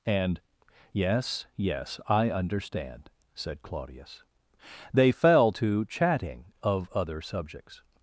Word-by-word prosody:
And"" 95 -5 0 0.5
Yes, 105 - 0
yes, - - -3
I 110 +2 +3
understand," 95 -8 -5 0.2
said - - -8
Claudius. - - -12 0.7
They 130 -1 +8
fell 130 - +7
to 105 +2 0
chatting 140 - -1 0.2
of 95 -3 0
other 80 -3 -3
subjects. 85 -4 -10
100 Hz, 105 wpm, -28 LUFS, 90-115 Hz, 0.7 s, They